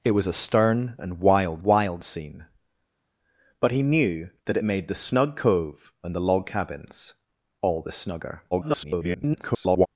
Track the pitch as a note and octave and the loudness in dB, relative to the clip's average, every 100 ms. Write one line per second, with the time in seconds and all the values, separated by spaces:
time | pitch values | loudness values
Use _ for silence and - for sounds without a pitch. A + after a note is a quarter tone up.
0 | A#2+ G#2 F#2+ - - A2 A2+ A2+ B2 A#2 | 2 2 2 0 2 4 4 2 -4 -8
1 | F2+ F2 F#2+ G2 F2+ D#2+ G2 G#2 G#2 F2 | -10 2 4 6 2 -2 4 4 4 -2
2 | - E2+ D2 D2+ E2 _ _ _ _ _ | -2 -2 -8 -18 -20 _ _ _ _ _
3 | _ _ _ _ _ _ B2+ B2+ C#3 D#3 | _ _ _ _ _ _ 0 2 2 2
4 | A2+ E2 F2+ _ - G2+ G#2+ G2 F2 G2 | 2 -2 -8 _ -4 -2 0 -2 -2 -2
5 | - B2+ D3 D3 B2 F#2 D#2 D2 - _ | 2 2 0 2 2 2 -2 -10 -20 _
6 | E2+ F2 F2+ F#2+ F#2 G#2 E2+ D2 - - | -8 -2 0 0 0 -6 -6 -10 -10 -8
7 | - _ _ _ _ _ F#2+ E2 - - | -8 _ _ _ _ _ -2 -2 -4 -4
8 | - E2 - - _ F2+ D3+ D3 D2+ F2 | -4 -6 -10 -14 _ -4 0 -2 0 -2
9 | F2 F2+ D3 D#3 - A#2 - F#2 F#2 | -4 -4 -2 -4 -4 -2 0 2 2